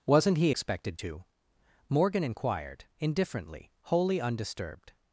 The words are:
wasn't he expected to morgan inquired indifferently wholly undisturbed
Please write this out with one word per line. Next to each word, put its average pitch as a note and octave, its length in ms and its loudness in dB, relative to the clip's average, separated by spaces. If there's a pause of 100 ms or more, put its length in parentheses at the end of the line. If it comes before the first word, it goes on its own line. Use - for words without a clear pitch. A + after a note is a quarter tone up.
wasn't D#3 320 6
he D#3+ 140 4
expected G2+ 520 -2
to E2+ 260 -8 (640)
morgan F3+ 340 2
inquired F2+ 640 -4 (120)
indifferently C#3+ 720 -4 (120)
wholly F#3 380 0
undisturbed A2 720 -6 (200)